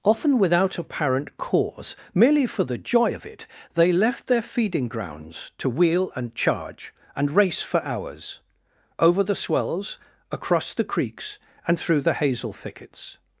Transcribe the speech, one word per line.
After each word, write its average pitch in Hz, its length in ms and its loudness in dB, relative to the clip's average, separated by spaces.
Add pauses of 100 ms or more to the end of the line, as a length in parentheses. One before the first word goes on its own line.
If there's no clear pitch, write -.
Often 240 360 4
without 185 400 2
apparent 143 580 -2
cause, - 580 -2 (160)
merely 269 360 4
for - 160 -2
the 123 160 -2
joy 233 340 2
of 85 100 -8
it, - 220 -14 (300)
they 170 160 6
left 208 340 2
their 240 160 2
feeding 180 460 -2
grounds 80 720 -8
to 135 100 0
wheel 170 460 2
and 123 180 -4
charge 85 580 -4 (240)
and 143 140 0
race 180 320 0
for - 220 -2
hours 82 560 -8 (580)
over 175 260 4
the 190 120 0
swells, 151 640 -2 (340)
across - 420 -2
the 226 100 0
creeks - 540 -4 (300)
and 175 120 2
through 156 220 2
the 139 140 2
hazel 123 380 -2
thickets. - 680 -16 (220)